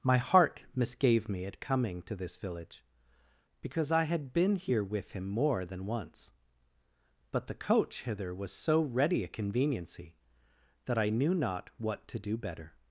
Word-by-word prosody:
My 130 -1 +6
heart 175 +6 +5
misgave 120 -2 +3
me 95 -2 -3
at 100 - -9
coming 120 -10 -1
to 110 - -6
this 90 -2 -6
village, 85 -7 -9 0.8
because 160 -2 -2
I 165 0 +5
had 150 -5 -3
been 185 +5 +4
here 130 - 0
with 100 -1 -5
him 95 -1 -6
more 115 +1 +1
than 95 +1 -8
once: 110 -5 -6 1.0
but - - -1
the - - -6
coach - - +1
hither 100 -6 -4
was 95 0 -5
so 155 0 +3
ready 145 +4 +2
a - - -6
conveniency, 100 - -2 0.7
that 120 -2 -1
I 110 -1 +3
knew 135 +12 +2
not 115 - -2
what 110 -2 -4
to - - -6
do 105 +2 -3
better. 80 -7 -8
115 Hz, 165 wpm, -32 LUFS, 95-140 Hz, 1.0 s, My